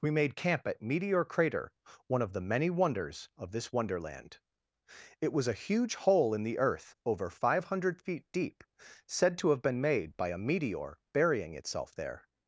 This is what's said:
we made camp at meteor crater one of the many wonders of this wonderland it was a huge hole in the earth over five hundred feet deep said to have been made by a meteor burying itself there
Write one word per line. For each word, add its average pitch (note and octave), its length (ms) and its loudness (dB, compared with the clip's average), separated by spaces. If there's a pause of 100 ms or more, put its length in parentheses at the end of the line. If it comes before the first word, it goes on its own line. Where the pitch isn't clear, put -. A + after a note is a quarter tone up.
we D3 80 0
made D3+ 260 2
camp E3+ 300 -2
at - 160 -4
meteor F3 440 0
crater C#3 480 0 (340)
one B2+ 160 2
of F#2+ 100 -4
the F#2+ 80 -2
many A#2+ 300 0
wonders B2 680 -2
of F#2 140 -10
this A2+ 200 -6
wonderland F2 680 -4 (840)
it D#3 100 0
was C3+ 160 0
a A2 140 -2
huge A#3 320 0
hole D#3+ 400 4
in G#2+ 80 0
the A2+ 160 -2
earth - 380 0 (100)
over G2 240 0
five D#3 360 0
hundred F#3 360 -2
feet E3+ 300 -6
deep - 320 -4 (440)
said F3+ 300 2
to E3+ 140 4
have C#3 100 2
been B2 180 0
made B2 380 0
by F2+ 120 0
a F2 100 -4
meteor G2+ 580 -2 (160)
burying C3+ 400 2
itself - 420 -8
there C2 360 -8 (180)